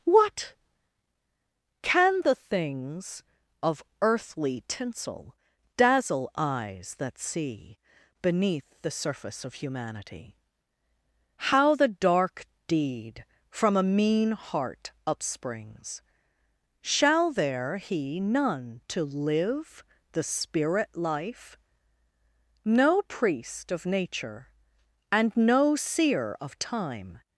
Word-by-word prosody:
What! 420 +4 +5 1.3
can 370 +1 +5
the 275 -5 +5
things 160 - -6 0.4
Of 160 -2 -1 0.2
earthly 155 - 0
tinsel 245 -3 -7 0.4
dazzle 245 - +4
eyes 110 - -4
that 135 -4 -7
see 135 -11 -6 0.4
Beneath 180 -4 -1
the 165 - -4
surface 145 -2 -6
of 130 -2 -11
humanity. 120 -7 -10 1.0
How 280 +3 +5
the 285 -1 +5
dark 185 -2 +2 0.2
deed 120 -8 -2 0.2
from 215 -3 +2
a 190 - +4
mean 215 +3 +3
heart 215 - -6 0.2
upsprings? 110 -4 -6 0.8
Shall 320 +4 +4
there 140 - -2
he 170 -5 -5
none 195 - -1
to 170 -4 -2
live 155 - -2 0.3
the - - -1
spirit 170 +7 -1
life, 170 +7 -5 1.1
No 280 - +5
priest - - -3
of 175 -1 -4
nature, 175 - -4 0.6
and 215 +1 +4
no 255 +6 +6
seer 295 -1 +1
of 145 -1 -12
time 125 - -6
180 Hz, 95 wpm, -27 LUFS, -, 1.3 s, no